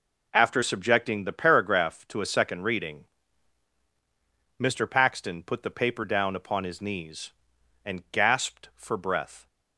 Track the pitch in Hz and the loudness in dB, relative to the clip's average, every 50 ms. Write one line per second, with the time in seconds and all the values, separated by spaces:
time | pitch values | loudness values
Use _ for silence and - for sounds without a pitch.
0 | _ _ _ _ _ _ - - 117 - - 131 117 - 123 101 90 117 117 117 | _ _ _ _ _ _ 4 4 4 4 4 -2 0 0 -4 -4 2 4 4 4
1 | - - 110 101 95 98 92 - - 165 160 123 98 107 101 92 85 80 - - | 4 -2 -4 -4 -4 -8 -8 2 4 6 6 6 4 2 2 2 2 0 -4 -10
2 | - _ - 107 95 - - - 107 - 98 87 92 110 117 98 92 78 76 76 | -20 _ -6 -6 -6 -2 0 0 0 0 -4 -6 -4 -4 -4 -4 -6 -8 -12 -14
3 | 85 _ _ _ _ _ _ _ _ _ _ _ _ _ _ _ _ _ _ _ | -20 _ _ _ _ _ _ _ _ _ _ _ _ _ _ _ _ _ _ _
4 | _ _ _ _ _ _ _ _ _ _ _ _ 123 131 - - 113 - - 131 | _ _ _ _ _ _ _ _ _ _ _ _ -2 -2 0 0 -4 2 4 4
5 | 131 90 - - - 107 87 85 85 - 123 117 - 104 - - 123 123 120 - | 4 4 2 -2 -10 -8 -8 -8 -6 -8 -8 -6 -6 -8 -4 -2 -2 -2 -2 -4
6 | 110 95 107 101 98 98 95 92 _ - 104 98 95 90 87 - 101 101 101 90 | -4 0 0 0 0 0 -2 -6 _ -4 -4 -4 -2 -4 -8 -8 -6 -6 -6 -6
7 | 80 78 78 - - - _ _ _ _ _ _ _ _ _ _ _ 104 92 90 | -8 -12 -14 -16 -16 -16 _ _ _ _ _ _ _ _ _ _ _ -10 -10 -10
8 | - _ - 107 101 113 123 131 - - _ _ - - _ _ - - 117 98 | -10 _ 0 2 4 4 4 2 -2 -8 _ _ -20 -20 _ _ -6 -6 -6 -4
9 | 87 95 92 82 69 - - - _ _ _ _ _ _ _ | 0 0 0 0 -2 -4 -16 -20 _ _ _ _ _ _ _